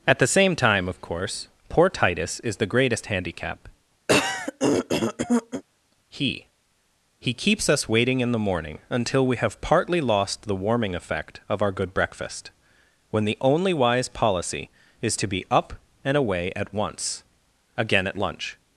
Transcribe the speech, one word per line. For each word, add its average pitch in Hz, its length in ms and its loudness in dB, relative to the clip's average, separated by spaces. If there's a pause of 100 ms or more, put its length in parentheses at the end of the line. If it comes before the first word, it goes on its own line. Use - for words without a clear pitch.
At 139 100 6
the 131 100 4
same 190 280 4
time 101 340 4
of 90 100 -8
course - 480 -8 (220)
poor 165 200 4
Titus 85 520 0
is 110 160 -4
the 113 80 0
greatest 117 400 0
handicap. 85 640 -6 (2500)
He - 360 -6 (760)
He 127 140 -4
keeps 208 360 0
us - 180 2
waiting 120 320 2
in 120 120 0
the 110 120 0
morning 80 360 -4 (100)
until 127 340 0
we 127 120 0
have - 260 -4
partly 170 380 2
lost 104 440 0
the 98 140 -2
warming 104 380 0
effect - 520 -8
of 104 140 0
our 101 100 2
good 92 220 -4
breakfast, - 560 -4 (640)
when 107 140 0
the 107 140 -2
only 170 340 2
wise 123 340 2
policy 90 600 -2 (320)
is 113 160 0
to 107 100 -2
be 95 240 -4
up 151 220 0 (300)
and 139 140 0
away 95 380 0
at 98 180 -6
once; - 480 -6 (540)
again 104 320 2
at - 100 -6
lunch. - 400 -6 (180)